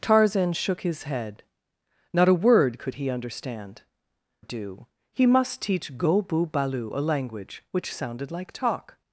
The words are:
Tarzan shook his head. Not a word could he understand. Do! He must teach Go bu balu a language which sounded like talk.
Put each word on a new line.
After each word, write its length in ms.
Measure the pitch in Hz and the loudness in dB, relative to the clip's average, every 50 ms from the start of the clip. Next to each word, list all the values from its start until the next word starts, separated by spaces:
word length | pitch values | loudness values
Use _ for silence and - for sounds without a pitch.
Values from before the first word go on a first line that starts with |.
Tarzan 520 | - - 220 220 214 208 - 202 180 175 170 | 4 6 6 6 6 4 2 0 0 0 -2
shook 280 | - - - 180 - | -2 -2 -4 -4 -2
his 220 | - 180 160 - - | -2 -4 -4 -4 -6
head. 400 | 143 147 123 113 107 101 - _ _ _ _ _ _ _ _ _ _ _ _ _ _ - | -6 -6 -6 -6 -8 -12 -16 _ _ _ _ _ _ _ _ _ _ _ _ _ _ 2
Not 140 | 175 180 | 4 4
a 60 | 180 185 | 6 4
word 460 | 165 180 240 247 196 147 127 117 123 | 4 6 6 6 6 6 4 0 -4
could 160 | - 139 - | -8 -8 -6
he 140 | - 139 135 | -4 -4 -4
understand. 760 | 127 123 120 120 - - - 135 120 110 101 98 95 - _ _ _ _ _ _ _ _ _ _ _ _ | -4 -4 -6 -8 -10 -8 -8 -8 -8 -8 -10 -14 -16 -20 _ _ _ _ _ _ _ _ _ _ _ _
Do! 460 | - - 127 113 104 101 95 107 123 _ _ _ _ _ | -14 -10 -8 -6 -6 -8 -8 -12 -16 _ _ _ _ _
He 140 | _ - 254 | _ 4 4
must 360 | 247 247 262 254 - - - | 6 6 4 2 0 -6 -8
teach 360 | - - 190 180 - - 135 | -2 -2 -2 -2 -2 -8 -6
Go 240 | 120 135 147 175 208 | -2 0 2 2 2
bu 240 | 196 - 160 160 170 | 0 0 -2 -2 -2
balu 500 | 156 - 143 139 135 131 123 117 110 - | 0 0 -2 -2 -2 -2 -4 -6 -6 -4
a 60 | 139 | -4
language 640 | 147 160 156 143 131 117 110 107 98 - - - _ _ | -2 0 0 -2 -2 -6 -8 -10 -10 -12 -16 -20 _ _
which 220 | - 180 - - - | -6 -4 -4 -4 -8
sounded 380 | - 143 120 117 120 139 139 | -8 -6 -6 -6 -8 -8 -8
like 200 | 165 175 185 - | -8 -10 -10 -12
talk. 460 | - - 254 240 185 - - - _ _ _ _ | -10 -4 -2 -2 -2 -2 -8 -18 _ _ _ _